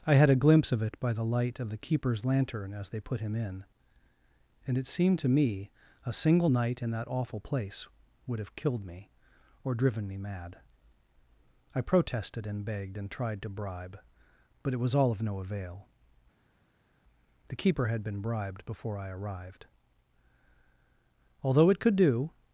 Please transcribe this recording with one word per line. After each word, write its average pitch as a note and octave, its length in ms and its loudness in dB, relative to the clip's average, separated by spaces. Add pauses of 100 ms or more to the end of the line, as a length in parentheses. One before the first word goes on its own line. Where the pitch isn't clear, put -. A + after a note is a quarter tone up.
I D3+ 100 4
had C#3 160 8
a C3+ 40 8
glimpse D3 360 6
of A2+ 100 0
it A2 180 -4
by B2 140 -2
the A2+ 120 -4
light A#2+ 340 -2
of A#2 100 -6
the G#2+ 80 -8
keeper's B2 480 -2
lantern B2 480 0
as G2+ 160 -8
they A2+ 100 -6
put A2 220 -6
him G#2+ 140 -4
in, G2 300 -6 (1000)
and B2 120 0
it C3 100 -2
seemed F3+ 320 4
to C3+ 100 2
me A#2+ 400 2 (360)
a A#2 80 -4
single E3+ 360 4
night A#2+ 340 0
in A#2 100 -4
that A2+ 180 -6
awful B2 320 -4
place - 480 -6 (360)
would A#2+ 140 -4
have G#2 160 -10
killed B2 300 -4
me F2+ 260 -14 (540)
or C3 100 -2
driven A2+ 320 0
me F#2+ 100 -8
mad. F#2+ 400 -10 (1160)
I C3 60 -2
protested A#2+ 640 -2
and G#2 180 -6
begged G2+ 320 -6
and G2+ 140 -8
tried A2 320 -4
to A2 60 -8
bribe, F#2+ 500 -10 (640)
but C3 100 -2
it B2 60 -4
was A#2+ 160 0
all C3+ 160 4
of G2+ 100 -4
no G2+ 200 -2
avail; F#2+ 480 -8 (1600)
the B2 100 -10
keeper D3 300 2
had A2 160 -2
been G2+ 180 -6
bribed G2+ 440 -6
before G#2+ 340 -8
I F#2+ 120 -8
arrived. F#2+ 560 -10 (1700)
Although C#3 300 6
it G3 100 4
could A3+ 160 4
do D3+ 360 4 (220)